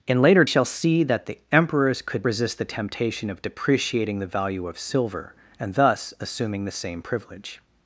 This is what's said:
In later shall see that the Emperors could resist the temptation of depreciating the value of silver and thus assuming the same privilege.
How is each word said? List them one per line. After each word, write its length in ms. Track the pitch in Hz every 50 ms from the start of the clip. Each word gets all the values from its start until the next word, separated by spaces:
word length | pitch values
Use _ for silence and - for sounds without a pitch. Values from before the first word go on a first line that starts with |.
| _
In 140 | - 127 123
later 240 | 127 160 196 185 156
shall 200 | - - 147 123
see 380 | - - - - 165 160 165 160
that 220 | 131 120 107 -
the 140 | - - _ _ _
Emperors 520 | - 156 170 156 151 143 139 135 127 - -
could 240 | - - 113 95
resist 340 | 123 110 107 120 110 - -
the 60 | 110
temptation 640 | - - - 107 98 - - 120 113 110 - 117 104
of 140 | 95 -
depreciating 800 | - 101 - - - - 139 127 - - - 117 110 104 104 101
the 60 | 98
value 420 | 90 - 101 98 98 95 92 90 87
of 100 | 82 -
silver 560 | - - - 135 123 107 95 82 - - - _ _ _ _ _
and 160 | 120 98 95
thus 400 | 139 139 127 107 - - - - _
assuming 440 | - - - - 123 107 101 98 98
the 60 | 101
same 320 | - - - 95 85 85
privilege. 580 | - - 127 110 - - 95 98 104 - - - _ _ _ _ _